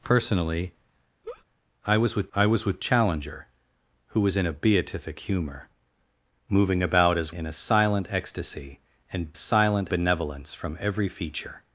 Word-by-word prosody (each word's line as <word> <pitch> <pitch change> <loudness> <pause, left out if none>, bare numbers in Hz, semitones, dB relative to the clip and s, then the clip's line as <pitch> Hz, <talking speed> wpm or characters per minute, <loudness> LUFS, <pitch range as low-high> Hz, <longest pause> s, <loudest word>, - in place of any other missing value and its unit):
Personally, 90 -9 +1 1.1
I 105 +1 +4
was 115 0 +1
with 100 -1 -2
I 100 +1 +4
was 110 0 +2
with 95 -2 -2
Challenger, 95 -9 0 0.6
who 110 - 0
was 100 -1 +2
in 95 -3 +2
a 80 - -2
beatific 95 +5 0
humor, 75 -8 -4 0.8
moving 95 -2 +3
about 90 0 +5
as 80 -1 -2
in 85 -2 -7
a 80 - -6
silent 105 +1 +2
ecstasy 70 -2 -5 0.3
and 85 -3 -6
silent 105 0 +2
benevolence 85 -5 -1
from 75 - -7
every 105 -1 -1
feature. 80 -5 -8
90 Hz, 140 wpm, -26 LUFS, 80-105 Hz, 1.1 s, about